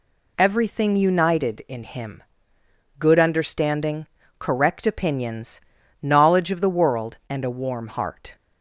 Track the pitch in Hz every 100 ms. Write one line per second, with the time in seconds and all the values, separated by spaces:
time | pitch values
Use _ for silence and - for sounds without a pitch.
0 | _ _ _ - 196 214 220 - 214 202
1 | 190 185 165 165 127 107 - 123 113 127
2 | 110 82 _ _ _ _ _ _ _ 143
3 | 156 165 165 160 156 - 151 147 151 151
4 | 156 _ _ _ - 127 143 - 220 -
5 | 175 139 120 113 117 - _ _ _ _
6 | 143 147 156 180 175 180 196 175 156 117
7 | 113 - _ 139 131 123 131 123 113 -
8 | 92 - - - _ _